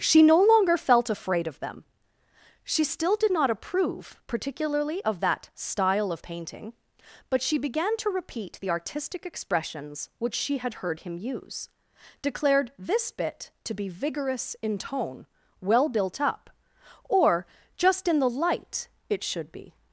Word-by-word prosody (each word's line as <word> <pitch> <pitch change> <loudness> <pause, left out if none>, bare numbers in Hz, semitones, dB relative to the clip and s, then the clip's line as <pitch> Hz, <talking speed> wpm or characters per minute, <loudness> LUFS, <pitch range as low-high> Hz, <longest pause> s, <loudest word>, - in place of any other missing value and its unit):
She 315 0 +9
no 320 +4 +9
longer 410 -5 +7
felt 240 -6 +4
afraid 185 -4 -1
of 160 -4 -7
them. - - -8 0.8
She 315 - +2
still 335 +6 +1
did 430 -1 +2
not 300 -9 +3
approve 365 - -3
particularly 295 - -2
of 215 -5 -1
that - - 0
style 195 0 0
of - - -11
painting, 170 +6 -10 0.6
but 260 -1 +2
she 260 +4 +2
began 315 - -1
to 430 -1 -1
repeat 285 - -6
the 195 - -5
artistic 295 - -4
expressions 150 - -4
which 235 -1 -2
she 285 -1 0
had 245 -6 -6
heard 160 -2 -2
him 170 -2 -8
use; 235 +9 -7 0.5
declared 280 -2 +2
this 460 +6 -1
bit - - -6
to 225 - -4
be 205 -2 -5
'vigorous 265 - -3
in 215 -2 -1
tone,' 230 - -5 0.3
'well 235 +10 +4
built 205 -2 -1
up,' 285 - -1 0.5
or 180 - +4 0.3
'just 375 0 +3
in 325 -3 +4
the 260 -3 +3
light 325 +9 -2 0.2
it 415 -3 -1
should 165 -2 -4
be. - - -15
260 Hz, 155 wpm, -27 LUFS, 195-320 Hz, 0.8 s, She